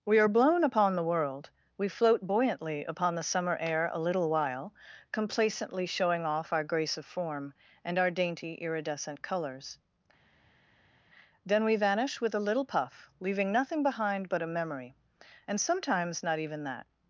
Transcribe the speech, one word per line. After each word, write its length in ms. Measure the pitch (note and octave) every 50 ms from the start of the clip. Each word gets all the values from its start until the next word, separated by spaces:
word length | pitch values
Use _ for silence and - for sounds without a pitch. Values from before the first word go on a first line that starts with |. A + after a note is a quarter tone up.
| _
We 160 | G#3 G#3+ A3
are 100 | G#3+
blown 360 | G#3+ G#3 A#3 B3+ D4+ E4+ F4 E4
upon 320 | C4+ - A3+ G#3 G3 F#3+
the 80 | F3 E3
world; 480 | E3 E3+ E3 D3+ C#3 C3+ C#3 D3 - _ _ _ _ _
we 120 | - G3+ G3
float 400 | - - A#3 A3+ A3+ - F#3+
buoyantly 580 | E3+ G3 A3 C4 B3+ F#3 - D#3+ D#3+ D3+ D3 D3
upon 300 | - E3 - F#3 F3 E3+
the 80 | E3+
summer 340 | D#3 - - F#3 F3 F3+ E3
air 320 | - D#3+ E3 D#3+ D#3+ E3 -
a 80 | - E3+
little 300 | D#3+ F3 F3+ F#3 F3 D#3
while, 460 | D#3 D#3 D3+ C3+ B2+ C3 D3 G3+ _ - - - - - - _
complacently 760 | - A3 G#3+ G#3+ - - A3 G#3+ G#3 - A3 - - F#3 F#3
showing 360 | F3+ - - F#3+ F3 F3 E3+
off 300 | E3 D#3 D3+ D#3 D#3+ -
our 100 | E3+ D#3+
grace 360 | D3+ D3+ E3 D#3+ D#3+ D3+ - D#3+
of 80 | D3+
form 480 | - - F#3 F3 D#3+ D3 C#3+ C#3 C#3+ - _ _ - _ _
and 140 | _ F3 F3
our 140 | F3+ F#3 F3+
dainty 460 | E3+ F3+ F3+ F3 E3+ - - E3 E3
iridescent 680 | - E3+ E3 D#3+ D#3+ D#3 D#3 D3 C#3+ - D#3 D3 -
colors; 560 | - - G3 F3+ D#3+ C#3 C3 C3+ C#3 - - _ _ _ _ _ _ _ _ _ _ _ _ _ _ _ _ _ _ _ _ _ _ _ _ _ _ _ _ - - _ _ _ _
then 160 | F#3 G3+ G#3+ A3
we 140 | A3 A3
vanish 440 | G3+ G#3 G3+ G3+ G#3+ B3+ C#4+ - -
with 140 | A#3+ A3 G#3+
a 100 | G#3 G#3
little 200 | G#3 G#3+ C4 C#4
puff, 440 | - - D#3+ C3 B2+ - - - _ _ _
leaving 320 | F#3 F#3+ G3 G3 G3 G3
nothing 300 | G3+ A#3+ C4+ - E4+ D4+
behind 480 | C#4 C#4 B3+ A3+ A3 G3+ G3+ G3 F#3+ F3+
but 140 | F#3+ E3+ E3
a 40 |
memory 460 | E3 E3 E3+ E3 D#3+ D3 C3 B2 B2 - _ _ _ _ _ - - - - _
and 140 | - G3+ G3+
sometimes 640 | - - F4 F#4+ - D4 G#3+ F3+ F3 F3 E3 - -
not 140 | E3+ D#3+ D#3+
even 260 | D#3 D3+ D3+ D3+ D3
that. 200 | C#3 B2+ A2 - _ _ _ _